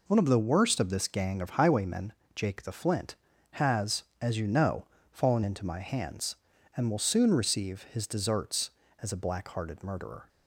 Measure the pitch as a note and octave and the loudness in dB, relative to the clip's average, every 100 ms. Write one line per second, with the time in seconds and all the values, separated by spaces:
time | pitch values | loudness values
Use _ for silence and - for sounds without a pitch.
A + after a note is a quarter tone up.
0 | _ G#3+ D3+ B2 A2 D#3+ A3+ - F2+ F#2+ | _ 4 6 4 6 4 4 2 0 0
1 | - G2+ F#2+ F#2+ F2 - D#3+ B2+ F#2+ F2+ | -2 -2 -2 -2 -2 4 4 4 0 -4
2 | G2 - _ - G#2+ G2 - - E3 D3+ | -8 -12 _ -4 -4 -4 -12 -4 -2 -2
3 | - - _ _ _ - C#3+ A2+ G#2 - | -4 -16 _ _ _ 0 2 2 0 -4
4 | - _ A#2+ A2 G#2 B2 C3+ A#1 - _ | -6 _ -4 -2 0 4 2 0 -10 _
5 | _ - C3 A#2+ G2+ F#2+ F#2 E2+ F#2+ C3+ | _ 0 2 2 0 -2 -6 -6 -6 -6
6 | D#2 - - - _ _ _ - A#2 G#2+ | -6 -8 -10 -10 _ _ _ -4 -2 0
7 | - A3 A#3+ D#3 G#2+ - F#2+ F#2+ - A#2 | 0 2 4 4 2 -2 -4 -8 -8 -8
8 | G#2 A2 G2+ G#2+ - - - _ _ _ | -4 -2 0 -2 -2 -6 -6 _ _ _
9 | A2 F#2+ F#2 F2+ - - E2 D#2+ F#2 F#2+ | -8 -4 -4 -4 -6 -8 -8 -8 -8 -8
10 | G#1+ D2 - _ | -10 -14 -18 _